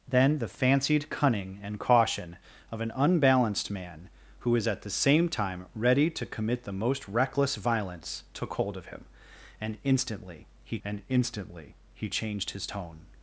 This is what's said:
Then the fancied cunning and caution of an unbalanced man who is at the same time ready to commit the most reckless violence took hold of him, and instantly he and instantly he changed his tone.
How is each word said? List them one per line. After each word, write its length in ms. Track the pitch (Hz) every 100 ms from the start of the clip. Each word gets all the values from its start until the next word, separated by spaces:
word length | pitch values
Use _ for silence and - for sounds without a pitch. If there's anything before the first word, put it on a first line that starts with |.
| -
Then 300 | 127 135 151
the 80 | 113
fancied 640 | - 127 139 - 151 -
cunning 480 | - 143 110 95 95
and 160 | 101 104
caution 580 | - 120 110 - 85 85 - - -
of 100 | 107
an 100 | 113
unbalanced 760 | 127 147 180 135 131 117 101 -
man 380 | 98 87 80 92 - - -
who 160 | 123
is 120 | 120 107
at 140 | 98
the 80 | 104
same 400 | - 139 151 170
time 360 | - 98 92 92
ready 340 | 107 120 127 160
to 160 | -
commit 380 | - - 107 120
the 80 | -
most 360 | 95 113 135 -
reckless 480 | 107 135 - 139
violence 680 | - 117 113 98 87 - - -
took 200 | - 113
hold 200 | - 104
of 120 | 92 87
him, 180 | - - - - - - -
and 180 | 110 104
instantly 640 | 139 135 - 101 92 80 - -
he 160 | - 107
and 200 | 104 104 -
instantly 680 | 127 120 110 90 87 73 - -
he 160 | - 107
changed 420 | - 110 104 -
his 160 | 101
tone. 360 | - 101 87 80 - -